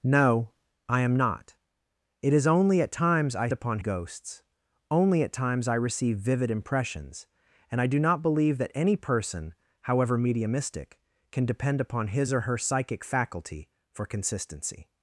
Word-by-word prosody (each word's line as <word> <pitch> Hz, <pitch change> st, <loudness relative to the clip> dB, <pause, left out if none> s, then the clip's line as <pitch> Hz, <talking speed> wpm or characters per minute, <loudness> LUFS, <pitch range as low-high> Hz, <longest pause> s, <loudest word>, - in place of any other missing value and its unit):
No, 125 Hz, -4 st, +4 dB, 0.4 s
I 125 Hz, +1 st, +3 dB
am 125 Hz, 0 st, +2 dB
not. 125 Hz, -6 st, -1 dB, 0.7 s
It 140 Hz, +1 st, +2 dB
is 150 Hz, 0 st, +5 dB
only 185 Hz, +3 st, +5 dB
at -, -, -2 dB
times 165 Hz, -6 st, +2 dB
I 120 Hz, -, -1 dB
upon 115 Hz, -3 st, -3 dB
ghosts, 95 Hz, -4 st, -7 dB, 0.5 s
only 175 Hz, +1 st, +4 dB
at -, -, -3 dB
times 125 Hz, -1 st, -2 dB
I 115 Hz, -, +2 dB
receive 120 Hz, -1 st, -1 dB
vivid 125 Hz, +3 st, 0 dB
impressions, 110 Hz, -, -4 dB, 0.5 s
and 120 Hz, -, -1 dB
I 125 Hz, -, +3 dB
do 140 Hz, +3 st, +1 dB
not 160 Hz, +2 st, +3 dB
believe 150 Hz, -3 st, +2 dB
that 130 Hz, -, -3 dB
any 185 Hz, +9 st, +3 dB
person, 95 Hz, -, -3 dB, 0.3 s
however 125 Hz, -1 st, +1 dB
mediumistic, 120 Hz, -, -2 dB, 0.3 s
can 125 Hz, -, 0 dB
depend 135 Hz, +3 st, -1 dB
upon 120 Hz, -3 st, -3 dB
his 135 Hz, +5 st, -1 dB
or 125 Hz, -, +2 dB
her 120 Hz, +1 st, -2 dB
psychic 130 Hz, +2 st, -2 dB
faculty 85 Hz, -, -4 dB, 0.2 s
for 105 Hz, -, -7 dB
consistency. 100 Hz, -8 st, -5 dB
125 Hz, 155 wpm, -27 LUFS, 115-140 Hz, 0.7 s, is